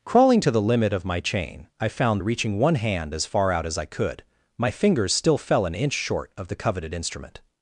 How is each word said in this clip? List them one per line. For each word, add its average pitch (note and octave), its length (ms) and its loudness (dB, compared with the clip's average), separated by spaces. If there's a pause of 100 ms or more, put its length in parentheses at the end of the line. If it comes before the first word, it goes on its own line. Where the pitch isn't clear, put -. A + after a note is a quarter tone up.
Crawling B3+ 380 6
to D3 100 2
the A2 100 2
limit A2 320 2
of F2+ 120 -4
my F2+ 140 -2
chain, - 480 -6 (120)
I A2 80 -2
found A2 340 0
reaching G2+ 420 -2
one D#3 160 4
hand F#2+ 380 -2
as D#2+ 120 -4
far G2 260 2
out E2 140 -2
as D#2+ 120 -6
I D#2 80 -4
could E2 380 -6 (320)
my A#2+ 140 -2
fingers C3 420 2
still D3+ 280 2
fell A#2+ 260 0
an E2+ 80 -4
inch B2 200 -2
short - 440 -4
of F#2 100 -10
the G2 80 -6
coveted F2+ 380 -4
instrument. D#2+ 480 -10 (200)